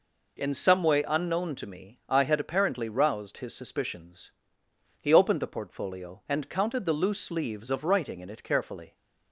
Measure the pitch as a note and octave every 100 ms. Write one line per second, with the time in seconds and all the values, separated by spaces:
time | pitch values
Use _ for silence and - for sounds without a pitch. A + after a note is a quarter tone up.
0 | _ _ _ - C#3+ C#3 - F#3 E3 D3
1 | C#3+ D#3 F3 E3+ F3+ C#3 G#2+ F2+ F#2 A#2+
2 | - C3+ C3+ D3+ - F3+ G3 B2+ A2+ A2
3 | D3 G#2+ G2+ - A#2+ - B2+ - C3 F2
4 | E2+ F2+ - _ _ _ _ _ _ _
5 | D3 D#3 F#3+ E3+ B2+ A#2 G#2 - G2+ F#2
6 | F2+ F#2+ - D3 - F3+ A3 B3+ F3 D3+
7 | F#3+ G3+ - E3 C#3 G#2+ A#2+ C3 D#3 G3
8 | B2+ F2+ F2+ A2 - C#3 - F#2 E2 _
9 | _ _ _